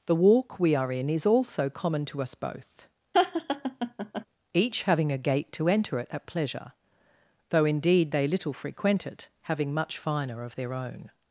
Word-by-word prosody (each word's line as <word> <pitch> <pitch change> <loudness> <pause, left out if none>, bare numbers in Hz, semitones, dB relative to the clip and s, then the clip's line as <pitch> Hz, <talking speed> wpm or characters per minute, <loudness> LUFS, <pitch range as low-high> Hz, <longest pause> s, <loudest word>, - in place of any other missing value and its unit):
The 170 - +4
walk 210 +8 +5
we 170 -3 +4
are 130 -3 +1
in 130 +3 -2
is 160 +4 0
also 220 - +3
common 150 0 -3
to 140 0 -5
us 125 - -7
both, - - -11 1.6
each 215 +7 +2
having 160 -6 +3
a 135 - -1
gate 140 +3 -1
to 160 +1 -1
enter 195 - +2
it 120 - -8
at - - -8
pleasure; 155 -7 -4 0.8
though, 160 -2 +5
indeed, 160 +2 +4
they 145 -2 +2
little 155 -1 -1
frequent 200 +7 -1
it, - - -11
having 150 -3 -2
much 160 +1 -2
finer 140 -6 -4
of 120 -1 -11
their 130 -1 -5
own.' 130 -1 -8
150 Hz, 170 wpm, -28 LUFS, 135-175 Hz, 1.6 s, walk